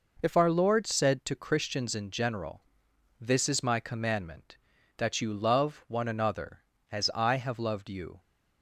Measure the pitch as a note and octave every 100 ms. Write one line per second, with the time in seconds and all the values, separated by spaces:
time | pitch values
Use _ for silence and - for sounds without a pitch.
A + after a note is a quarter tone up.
0 | _ - E3 F3 E3+ E3 F#3+ A3 - -
1 | C#3 C3 - C3+ - D3+ - C#3+ A#2+ G#2+
2 | G2+ F#2+ A#2+ G#2+ D2+ - _ _ _ _
3 | _ _ A2+ C3 - C#3 B2+ A2+ - A2+
4 | A2+ G#2+ E2+ D#2 _ - _ _ _ -
5 | A2+ - A2 G#2 A2 B2+ D3+ - _ A2+
6 | A#2 A2 A2 F#2+ D2+ - _ _ _ G#2
7 | G2+ - A2+ C3 B2+ A#2 A2+ G#2 G2+ F#2+
8 | E2 F2 _ _ _ _